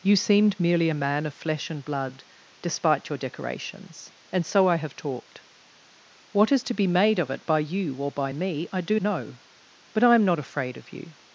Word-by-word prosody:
You 200 +2 +5
seemed 205 0 +4
merely 170 -1 +3
a 160 - -1
man 145 +1 -1
of 150 - -4
flesh 155 0 -4
and 150 -4 -7
blood, 135 -2 -5 0.4
despite - - 0
your - - -3
decorations, - - -8 0.2
and 180 -2 0
so 195 +2 +4
I 175 -2 +4
have 155 -3 -7
talked. 130 -5 -8 0.9
What 210 +4 +4
is 270 -3 +4
to 245 - -3
be 200 -4 +1
made 190 +3 +4
of 160 - -1
it 135 - -6
by 155 -1 +3
you 155 -1 -3
or 140 +1 -4
by 135 -1 -3
me 170 +1 -3
I 185 -1 -1
do 215 +5 +1
know, 210 0 -3 0.6
but 220 - +1
I 240 -1 +8
am 220 -3 +5
not 175 -4 +2
afraid 130 -3 -5
of - - -16
you." 165 -2 -12
170 Hz, 205 wpm, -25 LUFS, 145-200 Hz, 0.9 s, I